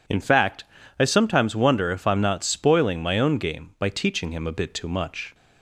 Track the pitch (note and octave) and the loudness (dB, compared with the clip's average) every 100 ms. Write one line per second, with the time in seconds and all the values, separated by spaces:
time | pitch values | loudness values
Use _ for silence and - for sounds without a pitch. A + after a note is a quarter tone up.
0 | _ G2 - C#3 G2 - - - - - | _ -4 2 4 2 -4 -20 -20 -20 -2
1 | C3+ G#3 A3 D3+ A2+ G#2+ B2+ A#2+ F2 F#2+ | 2 2 4 2 2 2 2 2 0 0
2 | G#2+ G2 G2+ F#2 - - C#3+ E3 A#2+ E2+ | 0 2 0 -2 -6 0 2 4 2 -2
3 | E2 G2 C#3+ C3+ E2+ D#2 E2 _ G2+ - | -2 0 0 0 -4 -8 -14 _ -4 -2
4 | G2 F#2+ E2 E2 E2 E2 E2 - E2+ F2+ | -4 -4 -6 -4 -6 -4 -6 -6 -6 -4
5 | D#2+ - - _ _ _ | -4 -8 -14 _ _ _